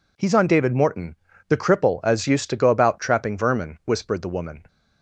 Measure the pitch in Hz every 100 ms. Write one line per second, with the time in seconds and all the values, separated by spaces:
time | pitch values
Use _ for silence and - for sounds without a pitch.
0 | _ - 196 214 180 160 127 127 147 -
1 | 85 - _ _ _ - - 196 113 90
2 | 110 113 139 139 - 117 127 117 120 -
3 | - 117 110 101 117 123 80 78 - 110
4 | - 98 90 87 85 76 _ _ _ _